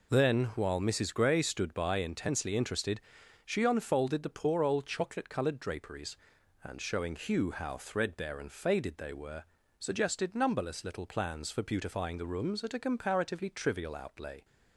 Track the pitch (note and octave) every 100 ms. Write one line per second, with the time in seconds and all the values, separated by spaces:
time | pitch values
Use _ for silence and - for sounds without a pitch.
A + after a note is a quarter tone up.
0 | _ B2 C3+ A#2 B2 A2 G2 F#2 G2+ -
1 | G2+ - A#2 E3 D3+ - F2 E2+ E2+ G2
2 | E2+ E2 - D3 F#2+ G#2+ B2+ F2+ - G#2+
3 | - - - - - G#3+ A#3+ A#3 - C#3
4 | C3 D3+ D#3 - D3+ E3+ D3 C#3+ C3+ -
5 | E3 - - - C3+ C#3 - D#2 - C#2+
6 | C#2+ - - _ _ _ - C2 - G2+
7 | E2+ D#2+ - G#3 F#2 - D#2 C2 - G#2
8 | A2 - D#2 C#2+ C#2+ - - G3 F#2 D#2
9 | D2 C#2+ D2 D#2 - _ _ _ - G3
10 | G3+ - F#3 A#3 C4 E3 E2+ - F#2 F#2
11 | F2 - F2+ D#2 D2+ - - G#2 F2+ G2
12 | E2+ E2+ E2+ F2+ D3 G#3 A3+ B3 C4 B3
13 | G3 F#3+ F3 E3+ - - - F#2+ E2 C#2+
14 | C2+ - D2 C#2 _ _ _